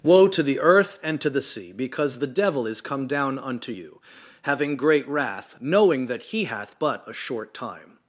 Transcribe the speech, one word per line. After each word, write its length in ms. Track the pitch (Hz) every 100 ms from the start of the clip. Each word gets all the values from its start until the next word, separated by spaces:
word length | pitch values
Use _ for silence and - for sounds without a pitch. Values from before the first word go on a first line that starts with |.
Woe 240 | 151 185 196
to 120 | 190
the 180 | 143 135
earth 400 | 156 190 196 -
and 180 | 156 156
to 80 | 151
the 120 | 135
sea, 300 | - 110 90
because 460 | 95 127 - 147 120
the 100 | 135
devil 380 | 127 202 143
is 160 | 113 113
come 240 | - 139
down 320 | 135 143 139 131
unto 340 | 131 123 -
you, 300 | 101 78 - - - - _
having 340 | 143 143 147 139
great 300 | 147 151 131
wrath, 500 | 147 127 98 - -
knowing 460 | 131 196 202 139 123
that 160 | 117
he 240 | - 220 180
hath 340 | 110 104 _
but 240 | 151 110 -
a 60 |
short 420 | 113 - 120 107
time. 440 | - 113 85 80 _